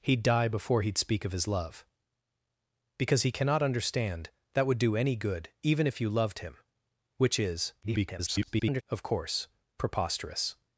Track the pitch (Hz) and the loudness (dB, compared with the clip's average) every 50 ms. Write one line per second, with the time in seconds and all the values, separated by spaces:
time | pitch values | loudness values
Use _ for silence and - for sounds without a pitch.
0 | - - 131 117 110 127 117 117 117 113 107 104 - - 127 113 98 107 95 - | 2 2 2 2 4 2 4 4 2 2 0 -2 0 2 2 2 2 0 0 -2
1 | - - 113 101 - 95 90 92 - 104 101 92 85 80 - - - _ _ _ | 0 0 0 0 0 -4 -2 -2 -2 0 -2 -2 -4 -6 -12 -18 -20 _ _ _
2 | _ _ _ _ _ _ _ _ _ _ _ _ _ _ _ _ _ _ _ - | _ _ _ _ _ _ _ _ _ _ _ _ _ _ _ _ _ _ _ -4
3 | 131 - 147 123 - 131 - - 135 139 147 156 147 139 123 120 - - - 131 | 2 2 4 4 4 0 0 0 0 0 2 2 2 0 0 0 -2 -2 -2 -2
4 | 113 101 87 82 80 - _ _ _ _ _ 135 135 135 131 113 120 117 107 110 | -2 -2 -4 -6 -10 -14 _ _ _ _ _ 0 2 2 2 4 4 4 4 2
5 | 127 139 127 107 107 104 92 82 80 - _ _ - 156 156 147 156 139 - - | 2 0 0 -2 -2 -4 -4 -4 -6 -12 _ _ 0 2 2 4 2 0 0 0
6 | 120 107 104 113 113 107 - - - 82 69 - _ _ _ _ _ _ _ _ | -2 0 2 2 0 0 -2 -8 -12 -12 -14 -16 _ _ _ _ _ _ _ _
7 | _ _ _ _ 131 123 - - 107 92 85 85 - - _ _ - 107 113 110 | _ _ _ _ 2 2 4 0 0 -2 0 -4 -6 -6 _ _ -6 -2 0 0
8 | 98 - - 87 87 - - 101 101 - - 110 107 110 139 131 - _ 110 98 | 0 -2 -4 -6 -4 -2 0 -2 -2 0 0 0 2 2 0 -2 -2 _ -8 -6
9 | - - 117 90 78 - - - - _ _ _ _ _ _ - - - - 104 | -2 -2 -2 -2 -2 -4 -6 -6 -6 _ _ _ _ _ _ -6 -4 -2 0 -2
10 | 87 82 - - - - - - - - - _ _ _ _ | -2 -2 -4 -6 -6 -8 -6 -6 -6 -6 -8 _ _ _ _